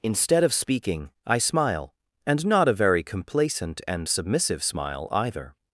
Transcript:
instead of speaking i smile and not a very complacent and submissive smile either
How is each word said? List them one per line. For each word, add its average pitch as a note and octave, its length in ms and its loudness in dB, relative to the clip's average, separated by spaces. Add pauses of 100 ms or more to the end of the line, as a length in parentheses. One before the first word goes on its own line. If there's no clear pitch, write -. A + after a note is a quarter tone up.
instead A#2+ 400 2
of B2 100 2
speaking F2 580 -2 (160)
i A#2+ 100 2
smile A#2 560 0 (320)
and D3 200 0
not G3 220 4
a A#2+ 60 4
very F#2 300 4
complacent F#2+ 840 -4
and E2+ 220 -4
submissive F#2 560 -2
smile C#2+ 480 -6
either F2+ 440 -4 (180)